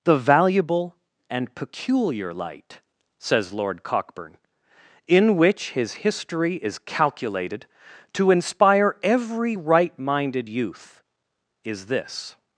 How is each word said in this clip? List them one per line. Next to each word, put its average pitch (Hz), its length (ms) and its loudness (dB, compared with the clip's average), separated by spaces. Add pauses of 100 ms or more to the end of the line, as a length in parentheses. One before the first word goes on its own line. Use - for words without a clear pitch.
The 160 140 4
valuable 175 760 2 (340)
and 123 240 -4
peculiar 139 800 -4
light," 85 520 -12 (360)
says 104 340 0
Lord 98 300 -4
Cockburn," 87 540 -6 (720)
in 196 280 6
which 175 340 2
his - 340 -6
history 170 500 -4
is 107 240 -6
calculated 101 880 -4 (460)
to 190 180 2
inspire 196 720 4
every 226 540 -2
right 165 440 2
minded 131 520 -2
youth, 107 560 -8 (580)
is 101 240 -10
this. - 480 -6 (240)